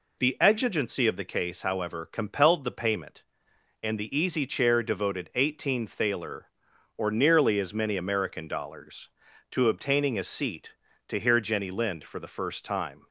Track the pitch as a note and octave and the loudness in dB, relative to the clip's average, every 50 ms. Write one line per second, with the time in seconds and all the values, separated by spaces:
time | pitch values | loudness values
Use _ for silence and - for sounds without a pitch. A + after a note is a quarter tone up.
0 | _ _ _ _ B2+ B2+ - - D#3+ G3 A3 G#3+ C4 A#3 F#3 D#3+ B2+ - - - | _ _ _ _ 0 0 4 6 6 6 6 6 0 0 2 0 0 0 0 2
1 | B2 A2 F#2+ F#2+ F#2 - - G2+ F2+ F2+ F2 - - G2 F#2+ F#2+ F2+ E2+ E2+ E2 | 2 2 2 0 -8 -4 -2 -2 -2 -2 -4 -4 -2 -2 0 0 -2 -4 -4 -8
2 | E2 - - - G#2+ G2 - - C#3+ D#3+ F3 D#3 C3 B2 G#2 - A#2 A2+ A2 F2+ | -8 -6 -4 -4 -4 -4 -4 -2 0 0 0 0 -2 -6 -6 -2 -2 -2 -2 -2
3 | D2+ D2+ _ - _ _ _ _ _ _ _ _ _ _ _ _ - A2 A2 G#2 | -6 -14 _ -20 _ _ _ _ _ _ _ _ _ _ _ _ -4 -4 -2 -2
4 | G#2 - C3 D3 F3 F#3 D3+ E3 C#3 - - - B2+ A#2+ A#2+ A#2+ A2+ A2 G#2 F#2 | -4 -4 -2 -2 -2 -2 -2 -4 -4 -4 0 2 4 4 4 4 2 0 0 0
5 | G#2 G2+ F#2 F#2 E2+ - - B2 C3+ D#3 D3+ - - C#3 C3 B2 A2+ G2+ - - | 0 0 0 -4 -8 -6 -2 0 0 0 -2 -4 -4 -2 -2 -2 -2 -6 -2 -2
6 | A2 G#2 G2 F2+ E2+ D#2 C#2+ C#2 - _ _ _ _ _ _ _ _ _ _ - | 0 0 0 -2 -6 -8 -10 -12 -14 _ _ _ _ _ _ _ _ _ _ -2
7 | A2 G#2+ G#2+ A2 C3+ D#3+ E3 D#3+ C#3+ A#2 G#2 G2+ G2 F2 F#2 G#2+ A2 G#2+ G#2 F#2 | -2 0 2 4 4 6 6 6 6 4 4 2 0 0 -2 -2 -2 0 0 -2
8 | F2 G2 G2+ G2 F#2+ F2+ - F2 D#2+ D#2 E2 D#2 C#2+ D2 D#2 D#2 D2+ D#2 - - | 0 0 0 0 0 -2 -4 -8 -8 -6 -6 -6 -6 -8 -12 -14 -16 -16 -16 -18
9 | - _ _ _ _ - - - _ _ - C3+ B2+ A#2 G2+ - - C#3 C#3 C#3+ | -18 _ _ _ _ -20 -20 -20 _ _ 0 4 4 4 4 2 0 0 2 2
10 | C#3+ C#3 A#2+ G2+ F#2 - - - D3 A#2+ F2 - - - - _ _ _ _ _ | 2 2 0 -2 -2 -4 -4 -2 -4 -4 -4 -8 -14 -18 -20 _ _ _ _ _
11 | _ - - G#2 F#2 B2 A#2+ A#2 G#2+ - A2 G2+ G2+ F#2 F#2 G#2 A#2 G#2 F2 D#2 | _ -4 -4 0 4 4 4 4 4 2 0 0 0 -2 -2 -2 -2 -2 -2 -6
12 | - - - F#2 E2 E2 - - F#2+ F2+ - - - - G#2 F#2+ F2 C#2+ C#2+ D2 | -10 -10 -10 -10 -10 -8 -6 -6 -4 -4 -4 -8 -6 -4 -2 -2 -2 -4 -8 -14
13 | - _ | -20 _